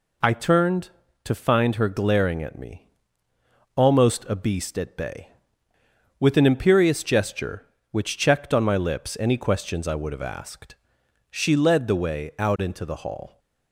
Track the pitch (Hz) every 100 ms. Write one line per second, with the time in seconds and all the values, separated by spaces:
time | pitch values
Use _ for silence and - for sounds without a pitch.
0 | _ _ 117 113 - 170 175 185 175 _
1 | _ _ - 117 - 117 117 107 107 95
2 | 104 104 92 82 76 - 62 53 _ _
3 | _ _ _ _ _ _ _ - 131 139
4 | 123 - - 98 107 95 - 98 87 -
5 | 76 - - _ _ _ _ _ _ _
6 | _ _ 135 147 139 131 185 190 170 147
7 | - 113 101 - 58 - _ _ _ 110
8 | - - - 143 - 123 107 98 87 71
9 | - - 110 123 - 95 - 85 82 78
10 | 76 69 64 50 - - - - _ _
11 | _ _ _ - - 147 156 165 117 95
12 | 85 76 76 - 107 101 95 - 80 76
13 | - 50 - _ _ _ _